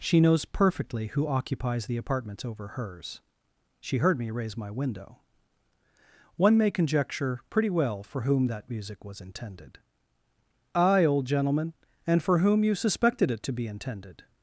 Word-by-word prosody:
She 170 Hz, -, +5 dB
knows 160 Hz, -1 st, +5 dB
perfectly 125 Hz, -, 0 dB
who 145 Hz, +6 st, -1 dB
occupies 125 Hz, -4 st, -2 dB
the 120 Hz, 0 st, -4 dB
apartments 115 Hz, -3 st, -5 dB
over 105 Hz, -3 st, -9 dB
hers; 100 Hz, -8 st, -9 dB, 0.6 s
she 130 Hz, -, -2 dB
heard 180 Hz, +2 st, +3 dB
me 115 Hz, -2 st, -5 dB
raise 110 Hz, -2 st, -6 dB
my 105 Hz, -3 st, -8 dB
window. 110 Hz, -4 st, -6 dB, 1.2 s
One 205 Hz, +5 st, +6 dB
may 220 Hz, -2 st, +5 dB
conjecture 140 Hz, -7 st, -1 dB
pretty 220 Hz, 0 st, +2 dB
well 140 Hz, -, -1 dB
for 130 Hz, +6 st, -8 dB
whom 130 Hz, +1 st, +2 dB
that 115 Hz, +1 st, -7 dB
music 105 Hz, -4 st, -9 dB
was 100 Hz, 0 st, -12 dB
intended 95 Hz, 0 st, -13 dB, 0.9 s
aye, 180 Hz, +1 st, +5 dB
old 140 Hz, -3 st, +2 dB
gentleman, 145 Hz, +4 st, 0 dB, 0.3 s
and 170 Hz, -1 st, +3 dB
for 180 Hz, -2 st, +3 dB
whom 205 Hz, +4 st, +4 dB
you 215 Hz, -2 st, +2 dB
suspected 235 Hz, -, +2 dB
it 115 Hz, -3 st, -4 dB
to 135 Hz, -, -4 dB
be 120 Hz, -1 st, -4 dB
intended." 105 Hz, -, -10 dB
130 Hz, 160 wpm, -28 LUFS, 110-165 Hz, 1.2 s, One